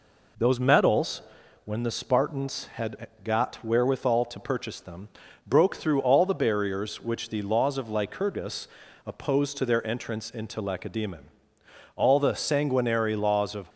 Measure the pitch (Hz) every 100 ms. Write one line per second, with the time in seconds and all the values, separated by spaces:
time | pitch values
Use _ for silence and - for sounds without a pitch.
0 | _ _ _ - 120 123 127 156 131 110
1 | 170 - - - - _ - 110 120 -
2 | - 127 151 139 135 - - - 113 110
3 | 120 _ 101 110 120 - 113 117 127 131
4 | 127 117 120 104 - 127 - - - 87
5 | 104 - - - - 139 190 - 160 139
6 | 127 139 185 151 123 104 101 95 104 -
7 | 113 117 - 110 98 110 135 135 113 107
8 | 101 - 196 120 95 - - - - -
9 | - - - 139 143 - 120 117 107 120
10 | - 110 - 117 110 - 98 92 101 110
11 | 104 80 69 _ _ _ _ - - -
12 | 120 139 139 104 - 147 147 127 120 113
13 | 110 107 104 104 104 104 92